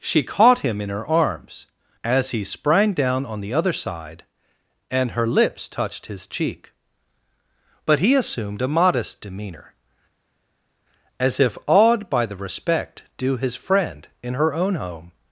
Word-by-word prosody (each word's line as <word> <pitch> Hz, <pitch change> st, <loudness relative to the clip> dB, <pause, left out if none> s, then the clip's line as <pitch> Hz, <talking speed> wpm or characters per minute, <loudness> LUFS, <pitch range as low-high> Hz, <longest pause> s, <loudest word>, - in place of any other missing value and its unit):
She 155 Hz, -, +3 dB
caught 245 Hz, -, +6 dB
him 105 Hz, -, -2 dB
in 100 Hz, -, -5 dB
her 100 Hz, +2 st, -5 dB
arms 160 Hz, -, -1 dB, 0.4 s
as 130 Hz, +2 st, +1 dB
he 110 Hz, -4 st, -2 dB
sprang 195 Hz, -, +2 dB
down 130 Hz, -4 st, 0 dB
on 110 Hz, -5 st, -7 dB
the 100 Hz, +3 st, -7 dB
other 165 Hz, +5 st, +2 dB
side 80 Hz, -, -7 dB, 0.7 s
and 130 Hz, -2 st, 0 dB
her 115 Hz, -1 st, -1 dB
lips 115 Hz, -, +1 dB
touched -, -, -5 dB
his 95 Hz, -3 st, -8 dB
cheek. -, -, -5 dB, 1.1 s
But 155 Hz, -2 st, +4 dB
he 225 Hz, -, +4 dB
assumed 110 Hz, -, -1 dB
a 130 Hz, -, +1 dB
modest 165 Hz, -, +1 dB
demeanor, 95 Hz, -4 st, -11 dB, 1.4 s
as 130 Hz, +1 st, +1 dB
if 125 Hz, -6 st, +3 dB
awed 215 Hz, 0 st, +5 dB
by 120 Hz, -, +1 dB
the 100 Hz, -3 st, -10 dB
respect 130 Hz, -, -3 dB
due 130 Hz, +1 st, -1 dB
his 125 Hz, -1 st, -3 dB
friend 190 Hz, +7 st, -1 dB, 0.2 s
in 125 Hz, +1 st, -5 dB
her 155 Hz, +1 st, +1 dB
own 185 Hz, +4 st, 0 dB
home. 85 Hz, -, -8 dB
130 Hz, 155 wpm, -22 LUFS, 105-165 Hz, 1.4 s, caught